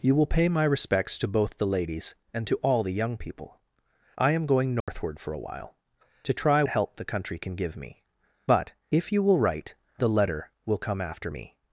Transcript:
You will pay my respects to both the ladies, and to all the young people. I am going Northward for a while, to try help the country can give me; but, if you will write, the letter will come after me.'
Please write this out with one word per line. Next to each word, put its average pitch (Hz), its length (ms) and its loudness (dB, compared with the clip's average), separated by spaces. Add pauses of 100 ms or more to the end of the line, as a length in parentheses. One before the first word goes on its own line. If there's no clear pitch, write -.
You 135 120 4
will 151 100 4
pay 170 240 4
my 160 140 2
respects 135 560 0
to - 80 -2
both 104 320 0
the 104 80 2
ladies, 85 480 -2 (180)
and 113 140 -4
to 131 160 2
all 131 180 2
the 95 120 -2
young 113 240 -2
people. - 420 -12 (580)
I 135 140 2
am 160 160 0
going 131 260 2
Northward 85 460 -4
for - 120 -8
a 76 80 -6
while, - 360 -10 (480)
to 131 100 -2
try 147 340 2
help - 280 -2
the - 100 -10
country 92 320 -6
can 92 160 -8
give 87 240 -6
me; 62 240 -14 (460)
but, - 260 2 (160)
if 139 220 0
you 202 100 2
will 190 160 4
write, 87 380 -2 (240)
the 120 100 2
letter 95 400 0 (160)
will 107 140 0
come 98 220 -4
after 82 280 -8
me.' 65 300 -10 (140)